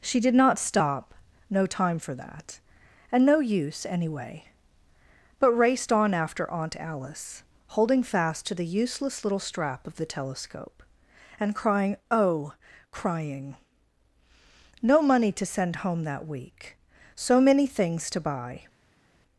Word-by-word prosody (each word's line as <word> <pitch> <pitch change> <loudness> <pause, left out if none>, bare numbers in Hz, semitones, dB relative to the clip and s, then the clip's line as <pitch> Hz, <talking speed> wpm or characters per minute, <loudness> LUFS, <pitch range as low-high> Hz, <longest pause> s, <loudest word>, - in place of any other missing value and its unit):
She 250 - 0
did 255 +2 +3
not 260 0 +6
stop, 140 -3 0 0.4
no 195 -2 +2
time 180 -4 -1
for 140 -3 -9
that, 125 - -15 0.5
and 245 +1 +5
no 290 +3 +7
use, 185 - -2
anyway, 165 -5 -6 0.9
but 265 -3 +6
raced 240 +1 +3
on 215 -3 +3
after 160 -2 -3
Aunt 160 -2 -6
Alice, 150 -2 -11 0.2
holding 245 +4 +3
fast 165 -10 -2
to 205 - -3
the 175 -2 -4
useless 245 +9 -3
little 200 -2 -1
strap 165 -5 -6
of - - -14
the 160 - -4
telescope, 135 -4 -10 0.6
and 210 0 -2
crying, 200 -3 0
oh, 175 -10 +1 0.4
crying. 140 -8 -6 1.2
No 275 +7 +6
money 250 -7 +4
to 195 - -4
send 180 -3 -3
home 170 -3 -3
that 150 +1 -7
week, 140 -5 -13 0.4
so 250 -1 +3
many 275 +1 +6
things 170 - -2
to - - -3
buy. 135 -7 -7
190 Hz, 135 wpm, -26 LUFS, 155-235 Hz, 1.2 s, no